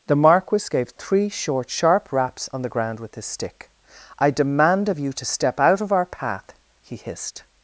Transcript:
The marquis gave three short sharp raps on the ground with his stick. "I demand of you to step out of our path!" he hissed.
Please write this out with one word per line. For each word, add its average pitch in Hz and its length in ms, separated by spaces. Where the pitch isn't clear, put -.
The 147 80
marquis 170 540
gave 127 200
three 202 400
short 131 400
sharp - 420
raps 131 400
on 131 100
the 123 80
ground 113 320
with 113 140
his 107 100
stick. - 440
"I 143 120
demand 151 600
of 165 100
you 139 140
to - 120
step - 360
out 180 200
of 208 120
our 180 140
path!" - 480
he 120 140
hissed. - 480